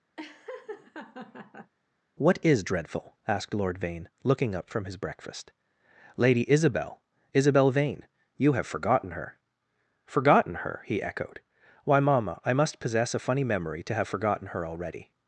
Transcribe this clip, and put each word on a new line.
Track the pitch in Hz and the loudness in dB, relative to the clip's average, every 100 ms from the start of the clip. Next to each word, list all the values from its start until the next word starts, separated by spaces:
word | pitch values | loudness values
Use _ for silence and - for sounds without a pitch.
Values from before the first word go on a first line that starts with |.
| _ - 302 - - 523 - - - 311 240 247 - - - - - _ _ _ _ - | _ -18 -18 -18 -14 -14 -12 -16 -14 -18 -16 -16 -18 -18 -18 -20 -20 _ _ _ _ 0
"What | 147 185 | 2 4
is | 170 127 | 4 2
dreadful?" | 90 90 80 95 - _ - | 2 -4 -4 -8 -8 _ -4
asked | 101 - | -4 -2
Lord | 107 95 92 | -2 -2 -2
Vane, | 90 85 82 _ | -6 -8 -14 _
looking | 120 135 123 92 | 0 0 0 -2
up | - | -4
from | 113 95 | -6 -6
his | 95 | -8
breakfast. | 80 - - - - _ _ _ _ _ - - | -10 -10 -14 -16 -18 _ _ _ _ _ -16 2
"Lady | 123 117 - | 4 4 4
Isabel | 147 160 90 - - _ _ _ | 4 4 0 -6 -12 _ _ _
Isabel | 139 143 139 135 | 4 6 6 4
Vane | 131 147 92 - _ _ _ | 2 -2 -6 -14 _ _ _
you | 139 | 2
have | 123 - | 2 -2
forgotten | 78 95 127 95 | -4 0 0 0
her?" | 82 71 _ _ _ _ _ _ _ _ | -10 -12 _ _ _ _ _ _ _ _
"Forgotten | 147 131 180 - | 2 4 4 4
her!" | 85 - - - | -6 -8 -8 -6
he | 107 | -4
echoed. | - - - - _ _ _ _ | -4 -8 -10 -10 _ _ _ _
"Why, | - 139 | 2 4
mamma, | 143 135 98 82 | 4 2 0 -4
I | 123 | -2
must | 131 147 - | 0 0 -2
possess | 123 113 120 | -2 0 0
a | 120 | -2
funny | - 131 | -2 -2
memory | 127 101 80 78 | 0 -2 -2 -8
to | - | -4
have | 113 | -4
forgotten | 98 98 107 101 95 | -2 -2 -2 -2 -4
her | 95 | -6
already." | 82 82 85 - - _ | -6 -6 -8 -10 -18 _